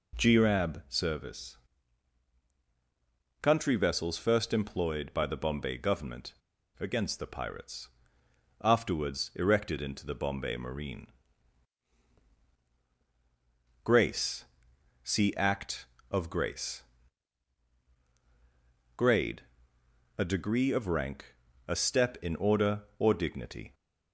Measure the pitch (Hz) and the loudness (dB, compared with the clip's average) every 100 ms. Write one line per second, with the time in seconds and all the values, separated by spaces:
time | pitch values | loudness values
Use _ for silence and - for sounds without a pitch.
0 | _ - 120 113 110 101 85 73 - - | _ 2 6 6 6 2 0 -6 -8 -4
1 | 85 78 64 - - - _ _ _ _ | -2 -2 -8 -12 -16 -20 _ _ _ _
2 | _ _ _ _ _ _ _ _ _ _ | _ _ _ _ _ _ _ _ _ _
3 | _ _ _ _ 147 156 147 113 87 - | _ _ _ _ 2 2 4 4 2 2
4 | 85 - - 117 - 110 104 90 85 76 | -4 -2 2 2 2 -2 0 -2 0 -2
5 | 69 - 76 71 78 76 67 64 98 101 | -4 -2 -2 -2 -2 -2 -4 -4 -2 -2
6 | 69 60 - _ _ _ _ _ 95 117 | -4 -10 -14 _ _ _ _ _ -4 -2
7 | 101 - - - 58 50 - - - _ | -2 -4 -8 -8 -8 -10 -14 -16 -16 _
8 | _ _ _ _ _ _ 107 113 - 80 | _ _ _ _ _ _ 2 2 2 -2
9 | 73 69 - - 90 104 - 73 69 67 | -2 -4 -8 0 2 2 2 -4 -4 -8
10 | 69 67 71 69 65 60 62 67 73 57 | -8 -4 -4 -4 -4 -6 -6 -8 -8 -10
11 | - _ _ _ _ _ _ _ _ _ | -16 _ _ _ _ _ _ _ _ _
12 | _ _ _ _ _ _ _ _ _ _ | _ _ _ _ _ _ _ _ _ _
13 | _ _ _ _ _ _ _ _ - 120 | _ _ _ _ _ _ _ _ 4 6
14 | 78 - - - - _ - _ _ _ | 6 0 -6 -8 -16 _ -20 _ _ _
15 | - - 101 - 98 98 - - - _ | -6 2 2 2 0 0 -6 -12 -14 _
16 | _ 98 82 87 60 - - - _ _ | _ -4 -2 -2 -2 -4 -10 -10 _ _
17 | _ _ _ _ _ _ _ _ _ _ | _ _ _ _ _ _ _ _ _ _
18 | _ _ _ _ _ _ _ _ _ - | _ _ _ _ _ _ _ _ _ 2
19 | 123 104 60 57 - _ _ _ _ _ | 4 4 2 -6 -16 _ _ _ _ _
20 | _ - 90 90 98 117 135 123 101 80 | _ -4 0 0 0 0 2 0 0 0
21 | 67 67 - _ _ _ - 87 - 127 | -2 -6 -16 _ _ _ -6 -2 2 2
22 | 123 - 87 82 104 104 104 107 - _ | 2 0 -4 0 2 4 4 0 -8 _
23 | 110 90 80 65 60 57 53 _ _ _ | 2 4 -2 -4 -10 -12 -14 _ _ _
24 | _ | _